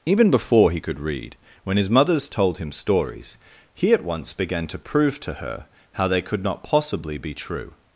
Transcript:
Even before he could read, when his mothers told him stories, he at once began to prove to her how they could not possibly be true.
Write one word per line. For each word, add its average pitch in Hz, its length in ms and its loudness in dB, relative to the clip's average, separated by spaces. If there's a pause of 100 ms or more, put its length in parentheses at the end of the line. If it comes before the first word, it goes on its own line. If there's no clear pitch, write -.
Even 202 260 6
before 110 400 6
he 85 100 -4
could 71 180 -6
read, 69 360 -6 (280)
when 98 140 0
his 101 120 0
mothers 147 380 2
told 95 300 0
him 78 140 -8
stories, 69 680 -2 (360)
he 214 200 2
at 208 100 0
once 82 300 -6
began 85 340 -4
to 80 120 -10
prove 147 400 0
to - 160 -8
her 58 320 -10 (260)
how 95 140 0
they 92 140 2
could 95 220 -6
not 98 200 -4
possibly 82 540 -2
be 73 160 -8
true. 67 400 -10 (220)